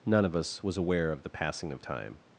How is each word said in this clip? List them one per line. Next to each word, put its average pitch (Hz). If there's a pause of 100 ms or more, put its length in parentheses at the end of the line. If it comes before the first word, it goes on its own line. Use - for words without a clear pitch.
None 107
of 85
us -
was 95
aware 87
of 76
the -
passing 78
of 65
time. 53 (200)